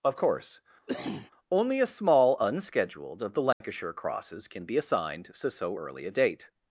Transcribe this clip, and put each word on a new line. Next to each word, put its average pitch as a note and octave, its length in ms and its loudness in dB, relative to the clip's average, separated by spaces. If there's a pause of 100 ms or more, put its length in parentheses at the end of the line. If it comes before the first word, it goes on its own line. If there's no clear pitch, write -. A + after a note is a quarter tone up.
Of C#3 120 2
course, - 460 0 (880)
only B3 300 2
a B3+ 60 4
small C#3 520 6
unscheduled G2+ 840 -2
of G#2 120 -6
the D3 80 2
Lancashire G#2+ 500 -2
crosses - 560 -8
can F#2 160 -12
be G#2+ 120 -4
assigned E2+ 580 -2
to - 160 -4
so F#2+ 260 -4
early C#2 320 -10
a G2 60 -6
date. B2 400 0 (200)